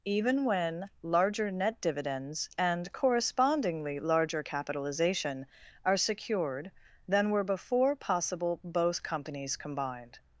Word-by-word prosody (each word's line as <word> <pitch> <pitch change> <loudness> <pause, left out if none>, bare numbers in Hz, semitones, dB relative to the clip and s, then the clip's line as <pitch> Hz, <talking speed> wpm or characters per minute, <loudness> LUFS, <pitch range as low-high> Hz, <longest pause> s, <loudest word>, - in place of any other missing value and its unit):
Even 240 +7 +2
when, 180 -3 0
larger 195 +5 +2
net 200 +5 -1
dividends 145 -2 -3
and 175 0 +1
correspondingly 240 - +2
larger 160 0 +2
capitalization 145 0 -1 0.4
are 190 +1 +5
secured 190 - -1 0.4
than 200 +2 +4
were 205 -1 +2
before 245 +8 +2
possible 175 - -1
both 175 0 0
companies 145 -3 -4
combined. 130 -4 -6
175 Hz, 105 wpm, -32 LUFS, 145-205 Hz, 0.4 s, are